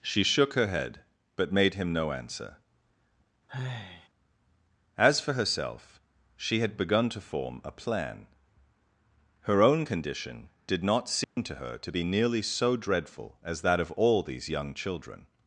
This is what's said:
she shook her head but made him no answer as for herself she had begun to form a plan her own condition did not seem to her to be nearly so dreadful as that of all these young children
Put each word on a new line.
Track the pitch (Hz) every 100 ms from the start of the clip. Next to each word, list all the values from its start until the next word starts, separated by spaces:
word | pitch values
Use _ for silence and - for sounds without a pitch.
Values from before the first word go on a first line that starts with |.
she | - 104
shook | 95 - 139
her | 139 107
head | 87 62 - _ _ _
but | - 85
made | 95 98
him | 98 90
no | 82 78
answer | 65 60 - 50 - _ _ _ _ _ _ _ _ _ 131 127 120 95 87 _ _ _ _ _ _ _ _ _ -
as | 120 143
for | -
herself | 131 101 - 64 58 - - _ _ _ _
she | - 113
had | 113 110
begun | 87 107 117
to | 104
form | - 73 64 62
a | 71
plan | - - 107 67 52 - _ _ _ _ _ _ _ _ _ _ _
her | - 101
own | 113 160
condition | 156 92 73 65 62 58 - _ -
did | 95
not | 95 117 -
seem | - - -
to | 107
her | 67 62 60
to | -
be | 87
nearly | 85 98 120 117
so | 101 - 123 123
dreadful | 101 90 76 - - -
as | 85 82
that | 92 87
of | 82
all | - 113 107
these | 76 64 76
young | 76 71
children | 69 98 85 - 50 - _